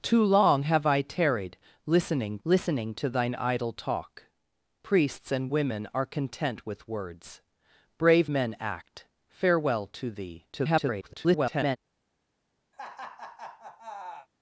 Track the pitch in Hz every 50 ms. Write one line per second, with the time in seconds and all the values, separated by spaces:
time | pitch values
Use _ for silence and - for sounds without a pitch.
0 | - - 233 233 214 196 196 196 208 180 143 135 139 151 165 156 147 156 143 143
1 | 139 - - - 170 147 127 107 95 90 - _ _ - _ _ _ 147 160 180
2 | - - 160 135 113 104 104 107 _ 160 180 180 - - 156 123 110 110 110 -
3 | - 131 120 127 123 120 123 117 113 123 127 120 120 117 113 - - 139 120 87
4 | 78 - _ - _ _ _ _ _ _ _ _ _ _ _ _ _ - 202 185
5 | 151 135 - - _ - 139 131 131 127 143 151 147 135 110 104 107 - - 131
6 | 135 _ - 147 139 127 - - 160 135 113 107 _ 110 104 - - - 110 104
7 | 98 87 85 85 - - - - _ _ _ _ _ _ _ _ _ _ _ _
8 | 160 165 165 170 160 - 143 139 127 113 110 - 113 107 92 85 - _ _ -
9 | - _ _ _ _ _ _ - - 185 175 165 151 143 120 110 101 - - -
10 | - 120 104 101 98 87 85 85 _ _ - - 139 147 165 156 - 131 113 98
11 | - - - - - 165 175 151 139 117 - 147 143 143 131 _ _ _ _ _
12 | _ _ _ _ _ _ _ _ _ _ _ _ _ _ _ - 247 240 - -
13 | 254 214 - - 233 - - - - - - _ 226 - - _ 226 226 208 202
14 | 185 180 170 147 - _ _ _